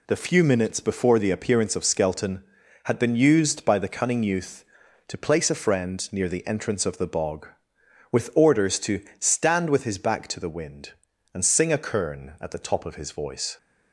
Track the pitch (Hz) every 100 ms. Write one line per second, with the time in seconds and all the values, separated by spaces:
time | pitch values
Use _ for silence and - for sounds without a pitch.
0 | - 101 - 180 160 120 110 - - -
1 | 123 117 101 87 - 117 107 - - -
2 | 95 92 101 95 _ _ _ _ - 117
3 | 120 117 139 160 147 - - 104 95 -
4 | 120 120 107 95 - - _ _ _ _
5 | - - - 156 - 156 - 95 90 92
6 | - 98 92 90 - 107 - 98 98 -
7 | 90 82 78 76 - _ _ _ _ _
8 | _ - - - 156 110 98 - - 98
9 | - _ - - 156 170 165 139 123 95
10 | 113 110 - - 87 80 78 71 - _
11 | _ _ _ 92 - - 160 151 - 110
12 | 82 69 67 73 - - - 95 82 78
13 | 73 - 71 67 - - _ _ _